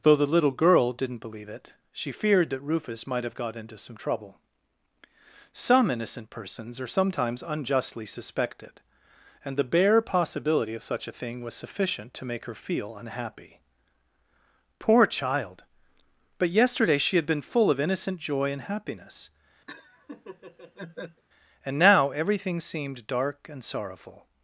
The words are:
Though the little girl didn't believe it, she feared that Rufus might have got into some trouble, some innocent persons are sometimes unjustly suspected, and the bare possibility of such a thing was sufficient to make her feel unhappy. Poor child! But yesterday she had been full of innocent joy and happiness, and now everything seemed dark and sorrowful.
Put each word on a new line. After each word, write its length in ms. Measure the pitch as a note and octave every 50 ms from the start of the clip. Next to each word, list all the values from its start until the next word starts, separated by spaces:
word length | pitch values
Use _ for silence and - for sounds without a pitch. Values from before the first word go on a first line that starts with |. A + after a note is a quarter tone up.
| -
Though 120 | D3+ D3+
the 100 | C#3 D3
little 260 | C#3 D#3 E3+ D3+ C#3
girl 420 | B2+ - D#3 F3 F#3 D3 B2 B2 A#2+
didn't 280 | A2+ C#3 B2 B2 A2+
believe 280 | - A2+ G#2+ G#2+ G#2 G#2
it, 240 | - - _ - - _ _ _
she 200 | _ - - D3
feared 380 | B2+ - - G#3+ G#3 F#3 E3 B2+
that 120 | C3 C3
Rufus 440 | C#3 C#3+ D#3+ D#3+ - - A#2 - -
might 180 | C#3 B2+ B2 A#2+
have 120 | A#2+ -
got 200 | - A#2+ A2+ A2
into 220 | A#2 A2 A2 A2+
some 200 | G#2 - - A#2+
trouble, 440 | - - D3+ B2+ A2 A2 G2 - _ _ _ _ _ _ _ _ _ _ _ _ _ - _ _ _ _ - - - - _
some 380 | _ - - - B3 C4 A#3+ E3+
innocent 400 | B2+ A2+ A2+ - - A#2+ A2 _
persons 500 | - A2+ G2+ F#2 - - A2 A#2 A#2+ A#2+
are 80 | C3
sometimes 560 | A#2 - G3 F#3+ G3 F3+ - B2+ A#2 B2 A#2+ -
unjustly 600 | E3+ D3+ D#3 C#3 A#2+ C#3 C3 - - - A#2 A2
suspected, 760 | G#2 - A#2+ - - - C#3+ B2 A#2+ - - A2 - _ - _ _ _ _ _ _ _ _ _ - _ _ -
and 140 | C#3 C#3
the 60 | C3 C3+
bare 380 | B2 D#3+ E3+ F#3+ G3+ A3 A3+
possibility 760 | A3+ - - F3+ E3+ - - D3 A#2+ D3+ D#3+ C#3+ A#2 G#2 A2+
of 80 | A2+ -
such 240 | - B2 A2+ -
a 60 | A#2+ -
thing 280 | - B2+ A#2 A#2 B2
was 140 | A#2+ A#2 -
sufficient 580 | - - - - - G3 F3+ - - G#2+ B2+ -
to 120 | - C3+
make 200 | B2 A#2 A2 -
her 80 | - A2
feel 420 | - - - F3+ C#3 G2+ G#2+ A2+
unhappy. 640 | G#2 A2+ A#2 - B2 A#2+ A2 _ - F2+ F2 - _ _ _ _ _ _ _ _ _ _ _ _ _ _ _ _ _ _ _ _ _ _ _ _
Poor 300 | _ - - A3 B3 A3
child! 560 | - - - C#3 B2+ C3+ C#3+ A2+ F#2 F#2 - - _ _ _ _ _ _ _ _ _ _ _ _ _ _
But 140 | _ F3+ F3
yesterday 480 | F3 G#3 A#3+ B3 - - A#3 F3+ D3 C#3+
she 180 | - - -
had 80 | E3+ D3+
been 160 | C#3+ D#3+ D3
full 300 | - - - A#3+ A3 F3+
of 100 | C#3 B2+
innocent 380 | D3 E3+ F#3+ F3+ - F#3+ F#3+ E3
joy 340 | - - C#3+ C3+ C#3 C#3 C#3
and 80 | C#3
happiness, 680 | C3 - G3+ G#3+ _ - A#2 F#2 F2 - - - - - _ _ _ _ _ _ _ - - - - - _ _ _ - C#4+ - _ G3+ F#3+ _ - F#3 _ - F3+ E3+ _ F#3+ F#3 E3 - - - E3+ _ _ _ _ _ _ _ _ _ _ _
and 140 | C3+ C#3 C#3+
now 320 | E3+ G3 G3+ E3 C#3 C#3+
everything 500 | B2+ D3 D#3+ F#3 G#3 F#3+ - F#3+ F3 E3+
seemed 480 | - - - D#3+ C#3+ C#3 C3+ A#2+ A2
dark 420 | - C3 B2 C3+ C#3+ C#3 _ - -
and 140 | D3+ C3+
sorrowful. 640 | A#2+ - - A#2+ G#2 F#2+ F#2 - - - F2+ G2+ _ _ _ _